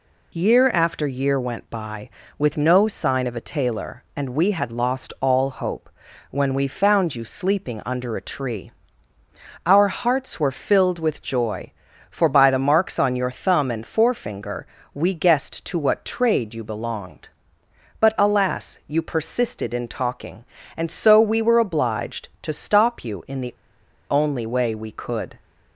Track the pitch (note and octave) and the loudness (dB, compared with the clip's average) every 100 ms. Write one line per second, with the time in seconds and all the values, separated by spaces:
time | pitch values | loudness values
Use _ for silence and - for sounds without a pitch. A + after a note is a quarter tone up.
0 | _ _ _ E3 F#3+ A#3+ B3+ E3+ E3 - | _ _ _ -2 2 4 4 2 0 0
1 | D3 B2+ C#3 C#3 B2 A#2+ _ A#2 G#2+ G#2+ | -4 0 0 0 -2 -6 _ -8 -8 -10
2 | A2 - - _ D3 D#3 D3+ F#3 G#3+ - | -12 -18 -20 _ 0 2 4 4 4 0
3 | D3 C3 B2 A#2+ - D#3 B2 A2 D#2 A#2+ | 0 0 -2 -4 -6 -2 0 -2 -6 -10
4 | _ - C3+ B2+ F#3+ F3 B2 A#2 B2 B2+ | _ -8 -4 0 0 0 -4 -2 -2 -2
5 | - - C3+ B2+ C3+ - A#2 E2 - _ | -6 -2 0 2 0 -4 -6 -6 -12 _
6 | - - - C#3 C#3 C3+ C3+ - G3+ G#3 | -20 -20 -8 -2 0 0 -2 0 2 4
7 | F3 A#2 A2+ - F#3 G3+ C3+ A2 - B2+ | 2 -4 -4 -2 0 -2 -4 -8 -4 -4
8 | B2 G#2+ - - C3+ G#2+ G#2 _ _ _ | -4 -6 -6 -6 -4 -6 -8 _ _ _
9 | _ _ _ - - - E3+ G3+ G3+ - | _ _ _ -20 -20 -8 4 6 6 0
10 | A#3+ C4 C4 - C#3+ - - G3+ F#3 E3+ | 0 0 -2 0 -2 -2 2 4 4 2
11 | D#3+ D3 - B2+ A#2 F#2 - _ _ _ | -2 -2 -4 -2 0 -4 -10 _ _ _
12 | - - D#3+ C#3 C3+ C3 C#3 D#3 F3+ - | -20 0 2 6 6 4 2 2 2 -2
13 | C3+ B2+ B2+ - F#3+ E3+ C3+ A2 A2 - | 0 0 -4 -2 0 0 0 -4 -4 2
14 | A#3 B3 - G2 G2+ F#2 - - - C#3+ | 2 0 -8 -8 -8 -8 -10 -20 -16 -2
15 | F3 E3+ F3 D3+ - - - E3+ C#3+ - | -2 2 2 4 0 -6 -6 -2 -2 -2
16 | - - B3 E3 G#2+ A2+ A2+ G#2+ A#2 A2 | -6 -2 0 0 -2 -8 -8 -6 -6 -6
17 | F#2 - - _ _ _ _ _ _ _ | -8 -14 -20 _ _ _ _ _ _ _
18 | A3 - G#3 G#3 F#3+ - - - - D3+ | 2 4 2 2 0 -2 -6 -10 -4 -4
19 | D#3+ D#3+ - - A#3+ - A#2 A#2+ A#2+ - | -2 -2 -2 0 -2 -2 -4 -4 -6 -4
20 | B2 - F#2 F#2 - - - - E3 - | -4 -4 -12 -14 -20 -20 -16 -6 -4 2
21 | A3 G#3+ G#3+ A3+ A3 A#3 G#3+ D#3+ B2 G#2+ | 6 6 6 2 2 2 2 0 0 -2
22 | G2+ - - _ - D3 - G#3 A#3 A#3+ | -4 -8 -14 _ -6 -4 2 4 4 -2
23 | A#2+ G2 - C3+ B2 _ _ _ _ _ | -8 -8 -6 -6 -6 _ _ _ _ _
24 | _ C#3+ D3+ C3+ A2+ B2 A#2+ A2 A2 - | _ 0 2 -2 -2 0 0 -2 -6 -8
25 | - A#2 F2+ - _ _ _ | -4 -4 -4 -10 _ _ _